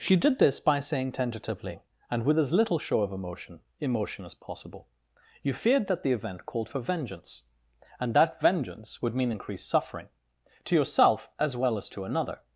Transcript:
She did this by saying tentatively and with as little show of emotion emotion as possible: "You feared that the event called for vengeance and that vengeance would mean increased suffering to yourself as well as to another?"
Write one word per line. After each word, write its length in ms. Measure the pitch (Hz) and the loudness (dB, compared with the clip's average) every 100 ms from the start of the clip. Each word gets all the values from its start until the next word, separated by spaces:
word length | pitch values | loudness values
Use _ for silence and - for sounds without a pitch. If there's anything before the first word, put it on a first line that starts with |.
She 140 | - | 4
did 240 | 185 277 262 | 4 4 4
this 200 | 143 - | 2 4
by 200 | - 143 | 0 2
saying 320 | 143 135 131 | 0 -2 -2
tentatively 680 | 123 123 110 - - 95 - _ _ _ | -2 -2 -2 -6 -6 -6 -8 _ _ _
and 160 | 120 | 0
with 140 | 117 151 | 2 2
as 120 | 135 | 4
little 280 | 175 226 160 | 2 2 0
show 220 | - 120 | 0 2
of 100 | 101 | 2
emotion 480 | 95 90 87 - 85 _ _ | -2 -6 -8 -12 -16 _ _
emotion 460 | 143 117 101 - | -2 0 -2 -4
as 80 | 87 | -12
possible: 540 | - - 90 - 98 - _ _ _ _ _ | -12 -10 -10 -10 -14 -18 _ _ _ _ _
"You 100 | 139 | -4
feared 320 | 127 220 269 | 0 2 2
that 160 | 202 180 | 2 -2
the 100 | 139 | 0
event 360 | 120 104 90 - | 0 -2 -8 -6
called 220 | 117 113 | -4 -4
for 100 | 131 | -4
vengeance 640 | 120 180 120 90 - - _ _ _ _ - - | -2 -2 -4 -8 -10 -14 _ _ _ _ -20 -4
and 160 | 123 | 2
that 260 | 123 165 - | 4 4 4
vengeance 600 | 160 185 101 87 110 - | 2 2 -4 -8 -12 -4
would 100 | 120 | -2
mean 180 | 120 127 | 0 -2
increased 380 | 107 - 95 - | -2 -6 -8 0
suffering 400 | - - 87 87 _ _ _ _ _ | 0 0 -12 -12 _ _ _ _ _
to 100 | - | 0
yourself 560 | 170 139 - 220 107 - - | 2 2 4 4 4 -6 -4
as 180 | 151 123 | -4 0
well 220 | 127 107 | 0 0
as 100 | - | -4
to 160 | - | -8
another?" 360 | 95 151 156 - _ | -4 -2 -4 -8 _